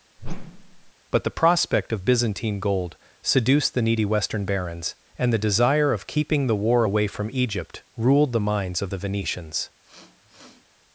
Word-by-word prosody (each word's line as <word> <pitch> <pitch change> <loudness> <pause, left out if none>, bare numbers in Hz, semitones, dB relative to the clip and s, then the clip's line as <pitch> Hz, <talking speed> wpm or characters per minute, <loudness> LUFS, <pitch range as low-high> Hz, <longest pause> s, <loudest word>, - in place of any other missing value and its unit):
But - - +2
the - - -2
prospect 170 -6 +2
of 100 -3 -4
Byzantine 115 -4 +1
gold 95 -3 -2 0.3
seduced 135 +3 +3
the 125 - +1
needy 115 -1 +1
Western 105 -1 -1
barons, 90 -4 -4 0.2
and 120 -2 +1
the - - +3
desire 120 +8 +3
of 100 -4 -3
keeping 150 -2 0
the 115 -3 +2
war 115 +3 +2
away 105 -1 +1
from 105 +1 -6
Egypt 115 -10 -3
ruled 135 +4 +3
the 115 - +1
minds 100 -4 -2
of 100 - -5
the 95 - -5
Venetians. 90 -5 -4
110 Hz, 150 wpm, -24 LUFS, 100-125 Hz, 0.3 s, seduced